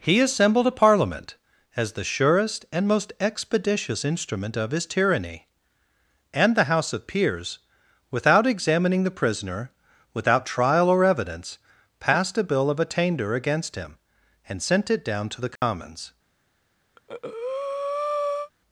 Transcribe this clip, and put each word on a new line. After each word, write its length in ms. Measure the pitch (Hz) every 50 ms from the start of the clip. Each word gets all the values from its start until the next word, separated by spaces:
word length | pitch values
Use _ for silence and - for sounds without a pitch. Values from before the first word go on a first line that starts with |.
| -
He 160 | 151 180 233
assembled 460 | 269 262 - - 202 208 214 247 240
a 60 | 254
parliament, 680 | 247 - 214 214 214 196 135 92 78 64 - - - _ _ _ _ _ _ _ _
as 140 | - 113 104
the 120 | - 101 98
surest 640 | - - - 135 143 165 190 214 220 - - - _
and 160 | - 170 196
most 260 | 202 214 208 208 - - _
expeditious 840 | 190 214 220 - - _ - 202 185 202 208 202 - - 113 - -
instrument 540 | 143 165 170 - - 113 95 98 110 -
of 140 | 120 110 117
his 160 | 143 170 165
tyranny; 600 | - - 190 190 196 175 120 87 85 82 - _ _ _ _ _ _ _ _ _ _ _ _ _ _ _ _ _ _ -
and 220 | 135 175 226 233
the 80 | 226 165
house 280 | 127 165 165 151 -
of 140 | - 107 _
peers, 540 | - - 196 196 139 92 85 87 - - - _ _ _ _ _ _ _ _ _ _
without 380 | - 120 - 151 165 202 226
examining 560 | 262 233 180 - 160 156 170 180 180 185 185 185
the 100 | 185 185
prisoner, 580 | - 143 120 107 - 101 92 90 101 120 131 _ _ _ _ _ _ _ _
without 360 | _ 113 107 120 117 127 -
trial 420 | - - - 123 131 147 170 180 180
or 160 | 180 185 185
evidence, 540 | 190 180 135 98 87 82 85 90 - - _ _ _ _ _ _ _ _ _
passed 360 | - - 139 165 190 185 - 233
a 40 | 202
bill 280 | 180 147 135 135 147
of 80 | 147 147
attainder 560 | 165 - - 175 175 180 175 135 107 101 113
against 400 | 127 120 147 147 160 160 - -
him, 240 | 98 85 76 76 _ _ _ _ _ _ _ _ _ _ -
and 140 | 98 92 -
sent 260 | - 180 202 202 -
it 160 | 226 185 -
down 240 | 120 104 104 104 107
to 120 | - -
the 80 | 123 120
commons. 640 | - - 123 117 104 85 76 76 82 - - - _ _ _ _ _ _ _ _ _ _ _ _ _ _ _ _ _ - _ _ - - - - 440 453 466 508 523 539 554 554 554 554 571 571 571 587 587 587 587 587 587 571 571 571 587 587 _ _ _ _